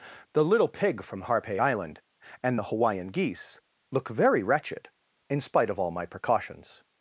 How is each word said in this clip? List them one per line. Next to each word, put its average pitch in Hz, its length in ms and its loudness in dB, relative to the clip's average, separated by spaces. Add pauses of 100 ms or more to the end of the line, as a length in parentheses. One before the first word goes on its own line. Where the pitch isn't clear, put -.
(320)
The 151 100 4
little 185 240 4
pig 147 360 -2
from 95 220 -10
Harpe 107 360 0
Island, 107 400 0 (420)
and 127 160 0
the 107 100 -2
Hawaiian 107 420 0
geese, 117 540 -6 (280)
look 127 200 -4
very 151 340 2
wretched, - 460 -2 (380)
in 143 140 0
spite 113 300 2
of 95 80 -4
all 90 100 0
my 85 160 -4
precautions. - 760 -4 (180)